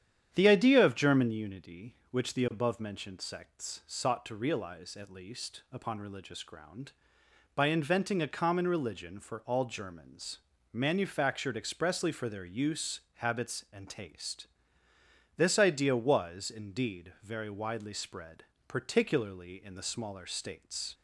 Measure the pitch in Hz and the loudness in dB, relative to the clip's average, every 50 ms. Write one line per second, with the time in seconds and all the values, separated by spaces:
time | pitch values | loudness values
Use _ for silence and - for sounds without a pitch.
0 | _ _ _ _ _ _ _ - 185 208 208 185 240 254 277 262 208 151 120 - | _ _ _ _ _ _ _ 6 10 10 10 10 10 8 10 10 8 8 6 6
1 | 147 143 139 131 123 117 110 110 107 101 98 92 - - 85 87 101 123 - _ | 6 6 8 6 6 4 0 -2 -4 -6 -8 -12 -14 -16 -16 -14 -14 -16 -18 _
2 | _ _ - 127 123 - - 127 123 120 113 98 120 120 113 - 110 104 98 95 | _ _ -2 -2 -2 0 -2 0 0 0 0 2 0 0 0 -2 -6 -8 -8 -10
3 | - 101 95 87 - - - 85 87 _ _ _ - - - - _ - - - | -10 -12 -10 -10 -10 -10 -10 -12 -14 _ _ _ -10 -10 -10 -12 _ -12 -10 0
4 | - 131 120 - - - 117 101 113 143 165 120 95 85 90 82 87 - - 104 | 2 2 2 0 -2 -12 -8 -4 -2 -2 -2 -2 -4 -8 -10 -14 -14 -14 -14 -14
5 | 104 95 92 92 90 95 123 - - - - - _ _ - 120 - 120 110 104 | -14 -14 -14 -16 -14 -14 -12 -10 -10 -12 -12 -16 _ _ -14 -8 -6 -6 -6 -4
6 | 104 101 98 98 92 - 90 - - - 90 80 76 76 85 117 139 - _ _ | -6 -10 -10 -12 -12 -12 -12 -12 -12 -12 -14 -18 -18 -16 -14 -14 -14 -14 _ _
7 | _ _ _ _ _ _ _ _ _ _ _ - 143 147 160 165 147 139 180 196 | _ _ _ _ _ _ _ _ _ _ _ 2 2 4 4 2 2 2 2 2
8 | 185 - 208 180 156 139 - - 170 170 180 180 175 180 175 165 135 113 98 87 | 2 2 0 0 0 -2 -2 0 2 2 2 2 2 2 0 0 0 -2 -4 -6
9 | 90 82 92 101 - - 113 107 - - 123 127 131 117 - - 101 92 85 80 | -12 -12 -14 -14 -12 -10 -12 -10 -4 0 0 0 0 0 -4 -8 -8 -8 -10 -14
10 | 69 65 65 - - - - - _ _ _ _ _ _ - 113 131 147 170 196 | -18 -20 -16 -14 -12 -12 -12 -12 _ _ _ _ _ _ -2 0 0 2 2 2
11 | 196 - - - 143 135 - - - 143 107 110 - - - _ 160 175 180 - | 0 -2 0 0 0 0 0 -2 -4 -4 -4 -4 -6 -8 -4 _ 0 0 0 0
12 | - 170 143 - 127 117 104 98 90 87 92 117 143 151 160 - - - - - | -2 -2 -2 -2 -6 -6 -6 -8 -10 -8 -4 -2 0 0 0 -2 -6 -6 -8 -10
13 | _ _ _ - - 117 117 120 117 - - - - _ - 101 95 92 - - | _ _ _ -2 -2 0 0 0 -4 -6 -6 -12 -12 _ -18 -18 -16 -14 -12 -12
14 | 101 - - - - - - - - _ _ _ _ _ _ _ _ _ _ _ | -12 -14 -14 -12 -12 -12 -10 -12 -14 _ _ _ _ _ _ _ _ _ _ _
15 | _ _ _ _ _ _ _ - 160 180 - - 208 185 151 135 143 139 127 120 | _ _ _ _ _ _ _ 2 4 4 6 6 6 6 6 4 2 4 4 4
16 | 113 139 143 110 90 85 85 98 101 - 117 110 107 101 92 123 131 113 95 87 | 4 4 4 4 2 -2 -10 -10 -10 -10 -10 -10 -12 -8 -4 -2 -2 -2 -4 -8
17 | 85 87 90 - - 98 113 113 110 104 101 98 107 110 117 113 104 104 101 - | -14 -18 -20 -20 -12 -8 -8 -6 -6 -8 -8 -6 -4 -4 -4 -4 -6 -8 -8 -10
18 | - - - 92 82 82 82 - - _ _ _ _ _ - - - - - 233 | -10 -10 -12 -14 -14 -14 -18 -20 -20 _ _ _ _ _ -6 -6 -6 2 2 2
19 | 233 - - 135 110 101 95 90 87 90 92 95 - 101 92 95 95 - - - | 2 4 0 0 0 -2 -10 -12 -14 -14 -16 -16 -16 -14 -14 -8 -8 -6 -6 -6
20 | 117 104 98 95 87 - - - - 104 87 - _ _ - - - - - _ | -6 -8 -8 -12 -12 -10 -10 -8 -8 -10 -10 -12 _ _ -8 -8 -8 -8 -10 _